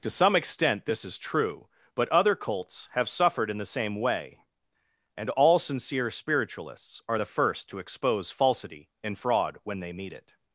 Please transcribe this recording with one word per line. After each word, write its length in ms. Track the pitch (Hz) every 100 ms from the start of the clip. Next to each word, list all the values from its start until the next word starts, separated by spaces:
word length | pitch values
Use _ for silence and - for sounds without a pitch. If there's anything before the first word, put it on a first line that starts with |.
To 80 | 113
some 260 | - 185
extent 500 | 185 - - 156 104
this 200 | - 110
is 140 | - -
true, 480 | - 156 107 71 - _ _
but 160 | - 120
other 260 | 165 196
cults 540 | 190 - 98 90 - -
have 140 | 127 120
suffered 440 | - 175 - 107
in 80 | 104
the 60 | 101
same 340 | 135 107 104
way, 380 | 123 98 67 - _ _ _ _ _ _ _
and 140 | - 117
all 300 | 135 151 170
sincere 500 | - 135 - 131 120
spiritualists 960 | - - 147 110 - 76 58 - - -
are 120 | 110
the 80 |
first 440 | 104 - 127 - -
to 80 | 95
expose 520 | - - 135 107 87
falsity 600 | - 135 123 90 78 76 _
and 160 | 107 98
fraud 400 | 123 110 80 73
when 160 | - 98
they 140 | 87
meet 180 | 87 95
it. 240 | - _ _ _